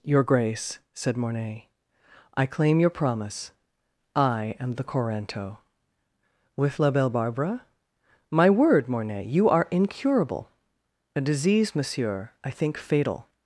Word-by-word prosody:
"Your 145 Hz, -2 st, +4 dB
grace," 115 Hz, -4 st, 0 dB
said 125 Hz, -, -3 dB
Mornay, 115 Hz, -2 st, -6 dB, 0.7 s
"I 135 Hz, -, +2 dB
claim 155 Hz, +4 st, +2 dB
your 175 Hz, +1 st, +6 dB
promise. 115 Hz, -10 st, -4 dB, 0.6 s
I 115 Hz, -6 st, +1 dB
am 125 Hz, -2 st, -4 dB
the 135 Hz, -, -6 dB
coranto." 105 Hz, -5 st, -5 dB, 1.0 s
"With 140 Hz, +1 st, -1 dB
la 145 Hz, -2 st, +4 dB
belle 135 Hz, -1 st, +2 dB
Barbara? 125 Hz, -, -3 dB, 0.6 s
My 165 Hz, +4 st, +6 dB
word, 260 Hz, -, +5 dB
Mornay, 110 Hz, -5 st, -5 dB
you 175 Hz, -, +3 dB
are 165 Hz, +1 st, +4 dB
incurable." 215 Hz, +9 st, 0 dB, 0.7 s
"A 145 Hz, -, 0 dB
disease, 180 Hz, +10 st, +2 dB
monsieur; 115 Hz, -7 st, -3 dB
I 135 Hz, -, -6 dB
think 150 Hz, +3 st, -3 dB
fatal." 145 Hz, -3 st, -1 dB
135 Hz, 125 wpm, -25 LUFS, 115-155 Hz, 1.0 s, your